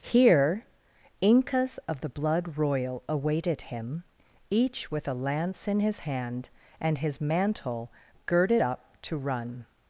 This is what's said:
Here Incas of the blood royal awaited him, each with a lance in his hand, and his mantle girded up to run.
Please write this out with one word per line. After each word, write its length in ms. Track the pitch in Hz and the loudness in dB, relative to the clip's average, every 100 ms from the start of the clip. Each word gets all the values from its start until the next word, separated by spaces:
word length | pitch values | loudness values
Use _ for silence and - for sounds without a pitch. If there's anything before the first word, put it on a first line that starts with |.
Here 600 | - 240 254 156 143 208 - _ _ _ _ _ | 2 6 8 8 4 0 -8 _ _ _ _ _
Incas 560 | 196 247 254 254 262 - - | 4 6 4 -2 -2 -4 -8
of 140 | 151 | -6
the 80 | 147 | -6
blood 500 | 143 151 165 175 147 | -2 0 0 -2 -2
royal 460 | 147 135 127 127 - | 0 0 -2 -6 -4
awaited 540 | 151 147 156 175 147 | -2 0 0 -2 -4
him, 420 | - 117 113 160 - _ _ _ _ | -6 -8 -6 -8 -10 _ _ _ _
each 440 | 214 254 - - | 0 2 -2 -6
with 160 | 151 147 | -6 -4
a 60 | |
lance 520 | 127 135 147 175 185 - | -4 -2 -2 -4 -4 -2
in 140 | 202 | 0
his 180 | 214 208 | 0 -2
hand, 500 | 151 131 123 123 - _ _ _ | -4 -4 -4 -6 -10 _ _ _
and 180 | 160 147 | -2 -2
his 220 | 151 143 | -2 -2
mantle 720 | 147 165 202 208 131 117 120 - _ _ | -2 0 0 -2 -6 -6 -8 -16 _ _
girded 380 | - 175 185 233 | 0 2 4 2
up 300 | 123 127 _ _ | 2 -2 _ _
to 120 | - 156 | -8 -6
run. 500 | 135 123 117 123 117 _ | -4 -4 -6 -10 -16 _